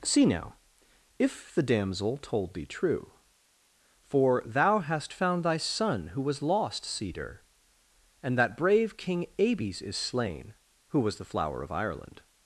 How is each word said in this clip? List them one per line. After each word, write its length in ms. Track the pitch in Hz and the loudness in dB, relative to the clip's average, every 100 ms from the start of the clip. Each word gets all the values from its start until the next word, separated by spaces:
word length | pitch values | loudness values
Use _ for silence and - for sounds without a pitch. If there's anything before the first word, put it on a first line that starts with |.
See 220 | - 285 | 2 4
now 320 | 233 87 - - _ _ _ _ _ _ | 6 4 -4 -16 _ _ _ _ _ _
if 340 | 262 - - | 0 0 -4
the 100 | - | -2
damsel 540 | 131 113 98 92 101 143 | 2 2 2 -2 -2 -4
told 360 | - 113 92 | -4 -4 -2
thee 120 | 87 | -8
true! 460 | 76 - 175 117 - _ _ _ _ _ _ _ _ _ | -10 -2 0 0 -4 _ _ _ _ _ _ _ _ _
for 400 | _ 139 131 123 | _ 4 4 4
thou 340 | - 120 170 214 | 0 2 4 4
hast 340 | 147 156 - | 0 -4 -4
found 300 | - 185 180 | -2 0 2
thy 140 | 170 160 | 0 0
son 500 | - - 214 113 78 | -2 -2 0 0 -4
who 120 | 98 | -4
was 200 | 135 139 | -2 -2
lost; 420 | 143 202 147 - | 0 0 -2 -6
cedar 600 | - - 98 78 65 - _ _ _ _ _ _ _ _ | -8 -6 -6 -6 -10 -12 _ _ _ _ _ _ _ _
and 140 | 135 123 | -2 2
that 200 | 120 113 | 2 2
brave 400 | 175 214 226 - | 4 4 2 -4
King 280 | - 175 - - | -4 -2 -4 0
Abies 420 | 220 220 101 92 | 0 2 -4 -6
is 140 | 101 | -8
slain, 600 | - - 123 101 73 101 - _ _ _ | -6 -4 -2 -2 -6 -12 -20 _ _ _
who 100 | 151 | 0
was 180 | 107 - | 0 -2
the 80 | |
flower 380 | 95 101 78 64 | -4 -2 -2 -2
of 80 | 71 | -4
Ireland. 520 | 85 107 76 - - _ _ | -4 -4 -6 -12 -20 _ _